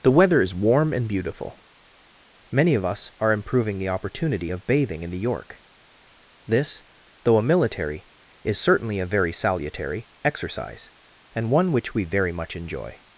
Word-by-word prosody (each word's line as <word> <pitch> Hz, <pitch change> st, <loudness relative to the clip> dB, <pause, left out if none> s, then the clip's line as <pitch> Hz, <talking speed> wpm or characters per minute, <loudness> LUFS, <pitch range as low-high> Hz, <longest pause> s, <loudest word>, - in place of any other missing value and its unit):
The 130 Hz, -, +7 dB
weather 175 Hz, +4 st, +7 dB
is 95 Hz, 0 st, -1 dB
warm 125 Hz, +11 st, +4 dB
and 120 Hz, -2 st, -1 dB
beautiful. 95 Hz, -4 st, -6 dB, 0.9 s
Many -, -, +4 dB
of -, -, +1 dB
us -, -, -4 dB
are 110 Hz, 0 st, +3 dB
improving 110 Hz, 0 st, 0 dB
the 95 Hz, 0 st, -3 dB
opportunity 95 Hz, -, -3 dB
of 90 Hz, +2 st, -7 dB
bathing 125 Hz, -, +1 dB
in 85 Hz, -, -7 dB
the 90 Hz, -, -6 dB
York. 120 Hz, +4 st, -4 dB, 0.9 s
This, -, -, 0 dB, 0.4 s
though 115 Hz, -2 st, +7 dB
a 105 Hz, -, +3 dB
military, 125 Hz, -, +1 dB, 0.4 s
is -, -, -1 dB
certainly 105 Hz, -4 st, +3 dB
a 90 Hz, -, -2 dB
very 90 Hz, -3 st, +1 dB
salutary, 85 Hz, -6 st, -2 dB, 0.2 s
exercise, -, -, -3 dB, 0.4 s
and 115 Hz, +1 st, -2 dB
one 170 Hz, +4 st, +4 dB
which 120 Hz, -, 0 dB
we 110 Hz, -5 st, -1 dB
very 95 Hz, +1 st, 0 dB
much 85 Hz, 0 st, -7 dB
enjoy. 85 Hz, -8 st, -9 dB
105 Hz, 160 wpm, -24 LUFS, 90-125 Hz, 0.9 s, The